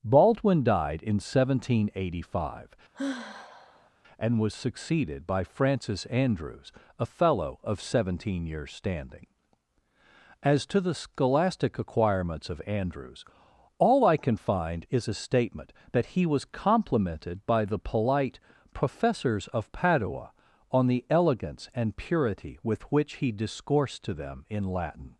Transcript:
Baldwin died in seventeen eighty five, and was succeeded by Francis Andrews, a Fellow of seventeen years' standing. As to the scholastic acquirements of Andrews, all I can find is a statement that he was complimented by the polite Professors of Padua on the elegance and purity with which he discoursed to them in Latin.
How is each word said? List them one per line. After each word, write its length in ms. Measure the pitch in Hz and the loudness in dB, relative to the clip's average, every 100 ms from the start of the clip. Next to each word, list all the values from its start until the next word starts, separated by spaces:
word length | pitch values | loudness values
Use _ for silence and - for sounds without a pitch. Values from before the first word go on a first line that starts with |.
Baldwin 600 | 107 139 202 226 208 175 | 6 8 8 6 4 4
died 400 | 117 95 73 80 | 4 2 0 -2
in 160 | 110 104 | 0 -2
seventeen 720 | - 135 131 135 - 117 104 | 2 2 2 0 2 2 2
eighty 440 | 95 92 85 - 92 | -2 -4 -6 -6 -4
five, 380 | 73 58 - - - - 277 254 226 - - - - _ _ _ _ - | -4 -8 -16 -20 -20 -8 -8 -6 -12 -16 -20 -20 -20 _ _ _ _ -6
and 220 | 113 117 | -2 0
was 160 | 107 | 0
succeeded 720 | - 120 - - 160 117 69 - | -2 -8 -8 -4 -2 -2 -6 -4
by 160 | 95 | -4
Francis 640 | - - 135 135 - 98 | -4 0 0 0 -4 -8
Andrews, 680 | - 120 131 92 69 - - - - - | -4 0 0 0 -4 -12 -20 -20 -20 -8
a 80 | |
Fellow 540 | 120 - 170 117 73 - | -8 2 2 2 -2 -6
of 200 | - 104 | -6 -6
seventeen 640 | - 127 95 90 110 90 82 | 0 0 0 -4 -4 -4 -4
years' 240 | 78 71 | -8 -10
standing. 560 | - 104 85 67 - - _ _ _ _ _ _ _ _ - - _ | -8 -6 -6 -8 -18 -20 _ _ _ _ _ _ _ _ -20 -20 _
As 220 | 143 147 - | 2 2 2
to 120 | 202 | 0
the 160 | 180 | 0
scholastic 840 | 147 - - 131 139 185 - 131 - | -4 -10 -2 2 4 2 0 -4 -4
acquirements 720 | 110 - 110 95 87 80 - | -4 2 2 2 -2 -6 -8
of 120 | 78 | -10
Andrews, 600 | 101 104 92 76 64 - - _ _ _ _ _ | -6 -4 -4 -6 -14 -18 -20 _ _ _ _ _
all 260 | 196 269 | 4 6
I 100 | 214 | 6
can 220 | 156 - 110 | 4 2 0
find 500 | - 95 82 85 - | 0 -2 -2 -6 -4
is 200 | 127 113 | -4 -2
a 40 | |
statement 600 | 101 - 127 117 - - - - | -8 0 0 0 -6 -18 -20 -2
that 240 | 127 - 185 | -2 0 0
he 100 | 175 | 2
was 180 | 139 | 0
complimented 1000 | - - 196 233 - 117 92 78 - 95 - | -2 -2 2 2 2 0 0 -4 -8 -8 0
by 180 | 113 | 0
the 140 | 101 104 | 0 -4
polite 600 | - 117 117 143 135 - _ _ _ | -2 0 2 0 -2 -6 _ _ _
Professors 760 | - 139 - 233 214 131 104 - | -4 -4 0 0 2 0 0 -2
of 240 | 117 - | -6 -6
Padua 600 | - 180 156 104 139 110 _ _ _ _ | -2 2 2 0 -6 -12 _ _ _ _
on 160 | 131 127 | 2 2
the 200 | 123 - | 0 2
elegance 640 | 160 175 120 87 69 - | 2 4 0 -6 -10 -10
and 240 | - 113 - | -4 -4 -4
purity 600 | - 170 123 - - - | -2 0 2 -2 -8 -6
with 200 | 113 107 - | -4 -4 0
which 240 | 147 151 - | 0 0 -2
he 160 | 135 | -4
discoursed 720 | 101 107 - - 143 135 - | -2 -6 -6 0 0 0 -6
to 80 | - | -8
them 320 | 78 71 69 - | -8 -8 -12 -8
in 140 | 104 | -4
Latin. 500 | 95 90 80 - 64 | -2 -2 -4 -8 -16